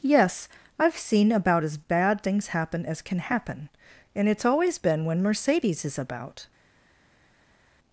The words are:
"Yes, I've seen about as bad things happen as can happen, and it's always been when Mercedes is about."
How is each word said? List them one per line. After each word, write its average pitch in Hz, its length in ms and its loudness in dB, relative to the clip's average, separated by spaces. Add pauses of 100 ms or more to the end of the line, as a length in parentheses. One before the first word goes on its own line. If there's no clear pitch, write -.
"Yes, 262 440 4 (320)
I've 320 180 2
seen 214 340 4
about 180 320 2
as 151 140 -4
bad 185 460 0
things 196 340 -2
happen 160 300 -4
as 156 160 -8
can 185 180 -4
happen, 156 480 -6 (480)
and 202 140 2
it's 208 160 -2
always 320 320 2
been 160 300 0
when 165 180 0
Mercedes 214 600 0
is 143 140 -6
about." 123 480 -10 (1500)